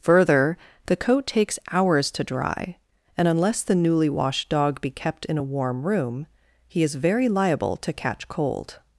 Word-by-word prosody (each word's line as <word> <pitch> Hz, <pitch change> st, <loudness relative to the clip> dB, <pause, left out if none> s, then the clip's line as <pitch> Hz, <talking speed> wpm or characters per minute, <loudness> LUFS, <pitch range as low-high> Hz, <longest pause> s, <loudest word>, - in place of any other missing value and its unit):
Further, 165 Hz, -3 st, +5 dB, 0.3 s
the 180 Hz, -, +3 dB
coat 255 Hz, +8 st, +1 dB
takes 215 Hz, -2 st, 0 dB
hours 170 Hz, -6 st, +3 dB
to -, -, -4 dB
dry, 175 Hz, +8 st, -5 dB, 0.4 s
and 175 Hz, -1 st, +3 dB
unless 175 Hz, +8 st, +2 dB
the 205 Hz, -, +1 dB
newly 165 Hz, -3 st, +3 dB
washed 135 Hz, -1 st, -1 dB
dog 145 Hz, -3 st, +1 dB
be 140 Hz, -, -4 dB
kept 160 Hz, +3 st, -6 dB
in 160 Hz, -, -2 dB
a 145 Hz, -, -1 dB
warm 135 Hz, 0 st, -4 dB
room 150 Hz, -, -2 dB, 0.4 s
he 170 Hz, -4 st, +1 dB
is 155 Hz, -1 st, -1 dB
very 190 Hz, -, +2 dB
liable 195 Hz, -, +1 dB
to -, -, -5 dB
catch -, -, -6 dB
cold. -, -, -5 dB
165 Hz, 175 wpm, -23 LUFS, 140-185 Hz, 0.4 s, Further